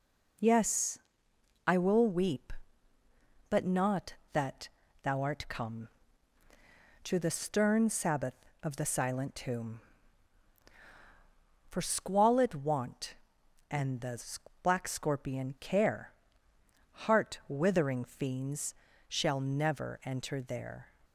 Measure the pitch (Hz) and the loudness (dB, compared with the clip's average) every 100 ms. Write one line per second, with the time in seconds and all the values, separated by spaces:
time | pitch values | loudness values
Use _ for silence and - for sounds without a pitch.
0 | _ _ _ _ 214 233 202 - - - | _ _ _ _ 4 4 4 -2 -4 -8
1 | _ _ _ _ _ _ - 180 180 214 | _ _ _ _ _ _ 0 2 4 4
2 | 233 170 190 139 - - - _ _ _ | 4 2 0 -2 -6 -10 -10 _ _ _
3 | _ _ _ _ _ 208 180 185 196 185 | _ _ _ _ _ 0 2 2 2 2
4 | - - _ 156 139 - - _ _ _ | -4 -18 _ -2 -2 -6 -18 _ _ _
5 | 139 135 139 147 - - 113 113 113 _ | -2 0 -2 -4 -8 -6 -6 -8 -12 _
6 | _ _ _ _ _ - - - - - | _ _ _ _ _ -20 -20 -20 -20 -16
7 | - 180 165 - - 208 208 220 226 - | -2 0 0 -2 -2 2 4 4 2 2
8 | 175 147 127 - - _ 160 139 151 - | 0 0 -2 -8 -20 _ -6 -4 -2 0
9 | 127 127 135 - - 117 113 110 - _ | 0 -2 -4 -6 -6 -4 -6 -12 -18 _
10 | _ _ _ _ _ _ - - - - | _ _ _ _ _ _ -20 -20 -20 -20
11 | - - - _ _ _ _ 185 - - | -20 -20 -20 _ _ _ _ -6 -4 -6
12 | - 196 214 247 247 147 143 147 120 - | 0 4 6 6 2 0 -2 0 -2 -8
13 | - - _ _ _ _ _ 147 135 127 | -14 -14 _ _ _ _ _ -4 -2 -4
14 | 127 120 - - - _ 180 185 - - | -6 -8 -12 -14 -16 _ 0 0 -2 -4
15 | 156 143 143 131 131 139 - 190 208 110 | -2 -2 -2 -4 -6 -8 0 2 2 0
16 | - _ _ _ _ _ _ _ _ - | -10 _ _ _ _ _ _ _ _ -8
17 | - 220 - - - 139 180 180 139 127 | 2 4 2 -10 -8 2 4 4 2 -2
18 | - - 135 131 135 147 - - _ _ | -6 -4 -4 -2 -4 -6 -8 -10 _ _
19 | _ - 160 139 135 139 151 139 123 120 | _ -2 0 0 0 0 0 0 -6 -8
20 | 131 131 - 139 123 120 117 123 - _ | -6 -6 -4 -8 -6 -8 -8 -12 -18 _
21 | _ | _